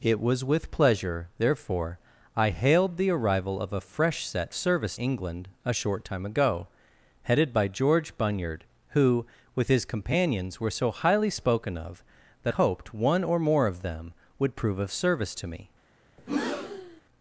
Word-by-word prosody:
It 115 -2 +3
was 125 +3 +1
with 150 +5 0
pleasure, 95 - +2
therefore, 90 - -1 0.4
I 110 -1 +4
hailed 160 - +4
the 190 0 +2
arrival 95 - 0
of - - -5
a 100 -2 -3
fresh 155 - -1
set - - -4
service 180 -3 0
England 95 -8 -4 0.2
a 125 - +1
short 100 -3 -2
time 95 +1 -6
ago, 110 -5 +1 0.6
headed 140 +1 +3
by 105 -2 +3
George 150 - +2
Bunyard, 95 -8 -2 0.2
who, 125 -5 +4 0.3
with 125 -1 0
his 130 -3 +4
companions 110 - -1
were 110 - 0
so 120 +2 0
highly 205 - +3
spoken 115 - 0
of, 85 +2 -11 0.4
that - - 0
hoped 95 +4 0
one 150 +12 +3
or 170 0 +2
more 155 -6 +4
of 90 -1 -7
them 85 -1 -8 0.3
would 135 -3 0
prove 100 -4 -2
of 100 -2 -3
service 180 - 0
to - - -7
me. - - -12
115 Hz, 155 wpm, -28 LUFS, 95-150 Hz, 0.6 s, I